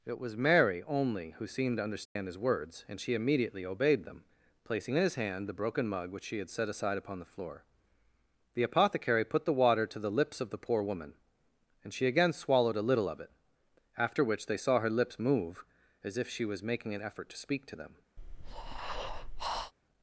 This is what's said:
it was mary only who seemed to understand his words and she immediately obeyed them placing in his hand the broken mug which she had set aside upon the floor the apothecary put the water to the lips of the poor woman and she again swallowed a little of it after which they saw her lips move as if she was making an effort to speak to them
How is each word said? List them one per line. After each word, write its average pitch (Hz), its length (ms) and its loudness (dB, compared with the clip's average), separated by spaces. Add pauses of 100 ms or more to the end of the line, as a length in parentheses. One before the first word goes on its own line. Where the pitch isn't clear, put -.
it 120 160 -6
was 120 160 -6
mary 123 520 4
only 123 500 0
who 110 80 -4
seemed 123 320 -2
to 107 60 -2
understand 104 420 -6
his 90 120 -8
words 95 500 -2
and 101 120 -10
she - 140 -4
immediately 113 520 0
obeyed 101 380 2
them - 200 -14 (400)
placing 117 320 -2
in 170 80 4
his 185 120 0
hand 98 320 -4
the 101 60 -6
broken 110 340 -2
mug 90 240 -4
which 95 120 -8
she 113 160 -6
had 92 100 -6
set 110 200 -2
aside 101 280 -2
upon 95 220 -8
the 85 60 -10
floor 80 400 -10 (920)
the 120 80 2
apothecary 135 600 4
put - 220 0
the 160 80 2
water 120 320 6
to 107 140 -10
the 104 120 -2
lips 139 300 0
of 113 80 -4
the 104 80 -8
poor 113 240 0
woman 87 320 -4 (680)
and 110 100 -10
she 131 140 0
again 160 260 4
swallowed 117 440 4
a 104 40 0
little 113 260 4
of 76 120 -4
it 71 100 -12 (680)
after 120 280 0
which 110 240 0
they 104 100 0
saw 123 220 4
her 110 100 2
lips 117 300 2
move 110 440 0 (400)
as 101 140 -4
if 123 100 -2
she - 180 -4
was 101 180 -4
making 113 320 -4
an 101 60 -8
effort 101 280 -8
to - 80 -14
speak 139 300 -6
to - 80 -12
them 76 220 -14 (2000)